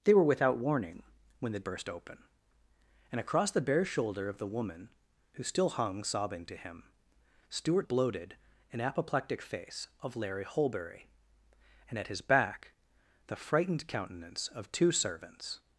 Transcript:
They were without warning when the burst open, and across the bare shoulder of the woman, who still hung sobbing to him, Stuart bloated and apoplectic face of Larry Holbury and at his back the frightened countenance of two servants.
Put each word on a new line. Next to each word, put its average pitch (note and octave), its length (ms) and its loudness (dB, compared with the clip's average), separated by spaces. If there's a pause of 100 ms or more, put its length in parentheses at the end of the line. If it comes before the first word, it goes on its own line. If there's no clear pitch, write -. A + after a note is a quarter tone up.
They G#3 100 8
were G3 100 10
without C3 340 6
warning A#2 460 0 (360)
when A#2+ 120 -2
the G#2 80 -2
burst F#2 300 -6
open, - 360 -10 (880)
and B2 80 -2
across F3 320 2
the F3+ 120 0
bare C#3 220 2
shoulder G#2 440 -2
of G2+ 80 -6
the G#2+ 100 -4
woman, G2 440 -6 (440)
who C3 100 -8
still F#3 260 2
hung G#2 340 -2
sobbing G2 420 -4
to F#2 100 -12
him, F2 360 -16 (560)
Stuart - 400 0
bloated A2+ 560 0 (340)
and A#2 100 -4
apoplectic C3+ 600 -2
face - 480 -10 (120)
of B2+ 140 -8
Larry G2 300 -4
Holbury G2 600 -2 (840)
and A2 100 -4
at G2 80 -6
his G2 140 -6
back A#2+ 500 2 (560)
the A2 80 -6
frightened E3 520 0
countenance F2+ 600 -8
of - 240 -10
two E3+ 200 4
servants. - 680 -4 (200)